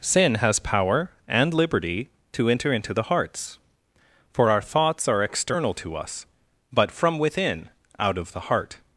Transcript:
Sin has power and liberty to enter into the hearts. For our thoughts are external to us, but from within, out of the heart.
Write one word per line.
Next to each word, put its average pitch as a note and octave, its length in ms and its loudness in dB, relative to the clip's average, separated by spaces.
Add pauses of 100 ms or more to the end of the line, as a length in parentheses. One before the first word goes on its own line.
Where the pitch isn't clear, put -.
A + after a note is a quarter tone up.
Sin E3+ 320 4
has G#2+ 240 2
power G#2 520 0 (160)
and D3 260 2
liberty A#2 560 0 (220)
to A#2 160 0
enter B2 240 0
into A#2 220 -4
the A2+ 100 0
hearts. - 540 -4 (760)
For A#2 180 4
our G#2 120 4
thoughts D#3+ 480 0
are G#2 120 2
external A#2 540 -2
to E2 180 -10
us, - 320 -12 (460)
but G#2+ 180 4
from E3 280 0
within, D3+ 500 -2 (320)
out G2 180 0
of E2+ 140 -8
the F2+ 80 -10
heart. F#2 400 -4 (180)